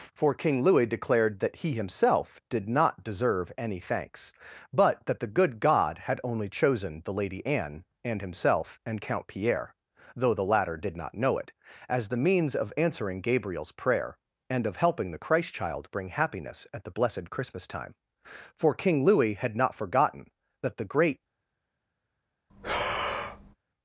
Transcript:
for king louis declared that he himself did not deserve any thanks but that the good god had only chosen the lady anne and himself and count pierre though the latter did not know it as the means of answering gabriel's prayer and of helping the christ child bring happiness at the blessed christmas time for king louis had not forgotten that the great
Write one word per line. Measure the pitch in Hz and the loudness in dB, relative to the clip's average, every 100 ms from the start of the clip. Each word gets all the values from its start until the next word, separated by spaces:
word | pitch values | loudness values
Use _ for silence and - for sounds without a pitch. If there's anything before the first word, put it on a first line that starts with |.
| - | -20
for | - 151 | 0 0
king | 127 170 131 | 2 0 2
louis | 151 160 120 | 4 4 4
declared | 113 - 120 110 101 | -2 2 4 4 0
that | 110 - | -4 -2
he | 170 | -4
himself | 117 98 - 233 110 - - _ | -2 -4 2 4 4 0 -16 _
did | 113 101 | -4 0
not | 127 156 - | 2 2 0
deserve | - 95 123 95 85 | -8 -2 0 0 -4
any | - 117 92 | -6 -6 -6
thanks | - 110 76 - - _ - - - | -4 -4 -4 -12 -14 _ -20 -20 -4
but | 131 196 - | 4 4 4
that | - 127 | -2 -2
the | 110 | 0
good | 107 175 113 | 2 2 2
god | 147 135 78 82 | 2 4 2 -2
had | - 131 | -6 -4
only | 123 113 101 | -2 -4 -4
chosen | - 147 120 95 78 | 2 2 2 -4 -6
the | 95 | -4
lady | 98 101 92 | -2 -2 -4
anne | - 143 76 76 - _ | -2 -2 -4 -10 -16 _
and | 123 104 | -6 -6
himself | 95 87 143 90 - - | -6 0 2 2 -2 -12
and | - 110 | -8 -8
count | - 110 - | -4 -6 -6
pierre | 98 110 87 57 _ _ _ - | -4 0 0 -4 _ _ _ -18
though | - 123 | -2 0
the | 104 | 2
latter | 95 107 87 82 | 2 2 2 -4
did | 98 82 | -6 -6
not | 78 - | -10 -2
know | 131 87 | 0 0
it | - _ - - - | -6 _ -20 -20 -4
as | 123 101 | -4 -2
the | 120 | 0
means | 156 190 156 | 2 2 0
of | - 104 - | -2 -4 0
answering | 165 - 101 92 | -2 -2 -4 -2
gabriel's | 117 123 101 82 78 | 0 0 0 -6 -8
prayer | - 127 110 62 - _ _ _ | -4 0 0 -2 -10 _ _ _
and | 131 107 | -2 -2
of | 92 | 2
helping | 170 165 90 | 2 2 -4
the | 78 | -6
christ | - 160 170 | 0 0 0
child | - 87 73 - | -6 -4 -6 -6
bring | 101 92 | -6 -6
happiness | - 156 95 67 - - | -2 -2 -2 -8 -12 -12
at | 117 | -12
the | 104 | -10
blessed | 101 120 - 87 | 0 0 0 -8
christmas | - 127 104 - | -8 -6 -10 -10
time | 80 57 - _ _ | -10 -10 -18 _ _
for | - - - _ 160 | -20 -20 -20 _ 2
king | - 190 151 | 4 2 4
louis | 143 196 113 | 6 6 4
had | 98 107 107 | 2 -2 0
not | 131 | 0
forgotten | - 95 123 147 69 - _ _ _ | 0 0 4 4 0 -20 _ _ _
that | 131 - | -6 -4
the | |
great | 104 139 170 - _ _ _ _ _ _ _ _ _ _ _ _ _ - - - - - - 69 67 - - - _ _ | -2 2 2 0 _ _ _ _ _ _ _ _ _ _ _ _ _ -14 -6 -4 -2 -2 -2 -4 -8 -12 -20 -20 _ _